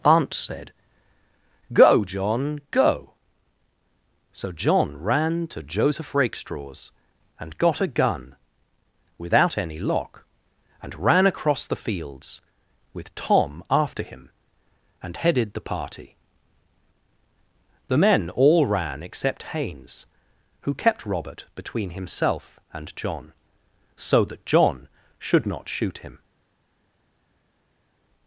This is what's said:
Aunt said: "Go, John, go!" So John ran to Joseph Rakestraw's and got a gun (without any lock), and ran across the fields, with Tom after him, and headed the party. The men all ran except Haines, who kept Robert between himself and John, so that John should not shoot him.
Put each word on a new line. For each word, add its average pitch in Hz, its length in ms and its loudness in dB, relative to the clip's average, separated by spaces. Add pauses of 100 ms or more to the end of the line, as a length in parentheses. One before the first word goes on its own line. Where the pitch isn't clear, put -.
Aunt 156 300 4
said: 73 380 -8 (1000)
"Go, 151 300 8
John, 117 580 -4 (100)
go!" 113 420 2 (1200)
So - 180 -6
John 101 460 0
ran 156 500 0
to 98 140 -8
Joseph 113 540 -2
Rakestraw's 76 760 -4 (480)
and 80 180 -10
got 170 240 2
a 190 60 0
gun 90 480 -2 (840)
(without 110 400 2
any 80 200 -6
lock), 107 460 -4 (560)
and 71 160 -12
ran 147 300 4
across 151 400 0
the - 80 -2
fields, 76 680 -8 (520)
with 87 200 -10
Tom 87 560 0
after 147 320 0
him, 65 300 -12 (720)
and 90 140 -8
headed 123 380 0
the - 140 -8
party. 73 500 -8 (1700)
The 127 80 2
men 151 320 4
all 147 380 4
ran 82 360 -2
except - 480 -6
Haines, 82 560 -8 (540)
who 139 140 -2
kept - 320 0
Robert 82 400 -6 (100)
between 95 340 -6
himself 90 680 -4 (120)
and 78 220 -10
John, 76 380 -6 (640)
so - 280 4
that - 200 -10
John 85 420 2 (320)
should - 260 2
not 87 220 -4
shoot - 320 -4
him. - 200 -14 (2000)